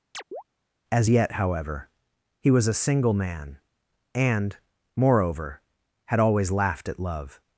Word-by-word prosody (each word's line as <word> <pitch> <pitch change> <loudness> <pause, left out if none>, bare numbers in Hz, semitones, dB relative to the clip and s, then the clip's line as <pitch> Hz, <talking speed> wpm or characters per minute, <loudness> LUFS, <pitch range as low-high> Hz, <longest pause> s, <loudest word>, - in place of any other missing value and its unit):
As 115 -1 +3
yet, 115 -2 +4
however, 80 -7 -4 0.5
he 140 - +3
was 125 -4 +5
a 110 - +1
single 135 -2 +2
man, 85 -8 -5 0.6
and, 115 -6 0 0.4
moreover, 85 - +1 0.4
had 115 - 0
always 105 -4 +3
laughed 100 -3 -1
at - - -10
love. 75 -6 -8
100 Hz, 120 wpm, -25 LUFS, 85-115 Hz, 0.6 s, was